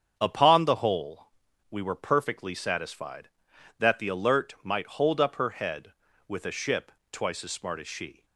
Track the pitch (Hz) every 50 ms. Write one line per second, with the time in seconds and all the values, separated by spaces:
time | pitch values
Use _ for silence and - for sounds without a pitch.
0 | _ _ _ _ 110 104 - - 139 151 165 165 165 151 127 - 120 110 98 85
1 | 71 73 80 - - _ _ _ _ _ _ _ _ _ 110 104 98 95 92 -
2 | - - 143 143 - - - - - 95 90 - - 104 90 82 82 78 - -
3 | 73 71 65 69 - _ _ _ _ _ _ - - - _ _ 110 113 110 -
4 | 110 98 95 92 98 123 131 139 120 - - _ _ 95 101 104 92 - - -
5 | 143 156 160 147 147 139 - - 131 117 - - 107 87 78 73 76 - _ _
6 | _ _ _ _ _ - 101 92 - 92 - - - 139 123 92 - - _ _
7 | _ _ - - 110 92 85 - - 87 - - - 92 85 78 76 - - -
8 | 92 76 - _ _ _ _